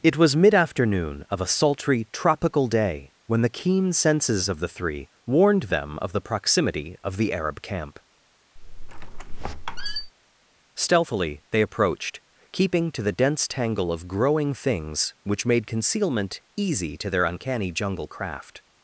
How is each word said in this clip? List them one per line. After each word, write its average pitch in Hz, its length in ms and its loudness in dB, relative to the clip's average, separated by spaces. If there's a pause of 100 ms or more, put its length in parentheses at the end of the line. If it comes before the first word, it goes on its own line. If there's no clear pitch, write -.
It 147 140 6
was 151 180 6
mid 196 200 8
afternoon 98 720 2
of 90 120 -2
a 92 60 0
sultry, 139 680 2
tropical 156 540 2
day 98 440 0 (140)
when 113 160 2
the 117 140 2
keen 185 360 2
senses 135 560 2
of 85 120 -4
the 85 80 -2
three 73 420 -6 (160)
warned 185 380 4
them 76 360 -2
of 87 140 -6
the 101 80 0
proximity 92 800 -2
of 95 140 -4
the 107 160 0
Arab 78 260 -4
camp. 80 400 -8 (2750)
Stealthily 95 680 0 (100)
they 110 80 2
approached, - 640 0 (320)
keeping 175 400 2
to - 80 -6
the 101 100 0
dense 131 380 0
tangle 104 440 -2
of 85 160 -4
growing 139 460 0
things 78 680 -2
which 101 240 -2
made 120 180 2
concealment 113 800 -2 (120)
easy 95 440 -2
to 101 100 -6
their 90 160 2
uncanny 95 460 -4
jungle 85 360 -4
craft. - 540 -12 (240)